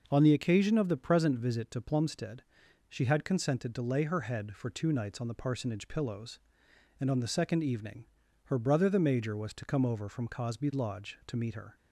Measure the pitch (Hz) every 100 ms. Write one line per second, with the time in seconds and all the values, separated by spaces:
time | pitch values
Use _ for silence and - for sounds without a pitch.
0 | _ 143 151 147 - 180 202 220 190 147
1 | - 170 160 123 123 117 110 123 - 151
2 | 156 - 104 123 _ _ _ _ _ -
3 | 120 151 - 190 - 131 120 117 120 131
4 | 151 175 110 117 107 98 120 - 160 139
5 | 101 - 117 113 131 120 127 107 - 160
6 | 131 101 117 - _ _ _ _ _ _
7 | 135 131 120 - 170 165 151 117 107 113
8 | - _ _ _ _ 135 113 151 196 196
9 | 151 123 110 104 107 - - 143 127 110
10 | 101 - 117 - 120 110 143 139 113 98
11 | 101 - - 120 117 110 101 _ _